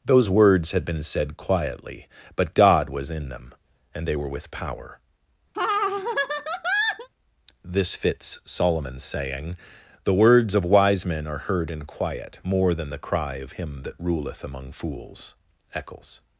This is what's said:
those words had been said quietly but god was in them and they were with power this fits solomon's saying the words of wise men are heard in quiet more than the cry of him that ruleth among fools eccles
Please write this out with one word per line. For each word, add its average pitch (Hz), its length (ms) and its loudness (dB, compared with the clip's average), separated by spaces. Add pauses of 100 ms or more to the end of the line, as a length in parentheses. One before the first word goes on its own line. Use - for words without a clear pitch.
those 127 280 6
words 95 400 6
had 92 120 0
been 80 200 -4
said 73 340 -2
quietly - 680 -4 (280)
but 90 200 -2
god 85 340 8
was 69 220 -6
in 76 180 -6
them 60 240 -14 (400)
and 82 140 -6
they 76 80 0
were 73 140 -4
with 69 200 -8
power 60 500 -10 (2750)
this 90 300 -2
fits - 520 -4
solomon's 73 580 -2
saying 71 540 -8 (460)
the 98 100 2
words 113 400 6
of 98 100 2
wise 98 400 4
men 78 220 -2
are 76 140 -6
heard 85 320 -4
in 76 140 -8
quiet 76 580 -8
more 92 320 2
than 76 160 -6
the 71 80 -8
cry 73 380 -4
of 67 160 -10
him 73 320 -8
that 71 140 -8
ruleth 71 460 -4
among 67 300 -10
fools 60 600 -10 (400)
eccles - 460 -12 (180)